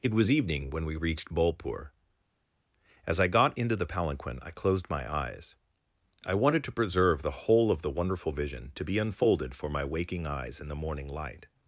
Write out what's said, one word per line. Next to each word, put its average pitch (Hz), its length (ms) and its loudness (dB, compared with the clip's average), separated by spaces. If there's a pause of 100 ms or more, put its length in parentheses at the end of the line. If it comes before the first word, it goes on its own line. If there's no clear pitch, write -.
It 110 140 0
was 110 160 6
evening 80 400 0
when 80 140 -2
we 78 100 -2
reached 80 340 -2
Bolpur. 82 600 0 (1160)
As 95 160 2
I 92 60 4
got 117 300 2
into 117 200 0
the 90 100 0
palanquin 69 540 -4
I 78 80 -12
closed 95 400 0
my 69 220 -4
eyes. 64 460 -6 (680)
I 92 80 -2
wanted 139 320 4
to - 60 -8
preserve 92 500 2
the 73 240 -6
whole 113 260 6
of 80 120 0
the 76 80 -2
wonderful 87 400 -2
vision 67 420 -6
to - 100 -6
be 90 140 -2
unfolded 98 560 2
for - 160 -8
my 71 160 -2
waking 82 400 -4
eyes 69 340 -6
in 76 100 -10
the 76 60 -6
morning 73 320 -4
light. 71 420 -10 (180)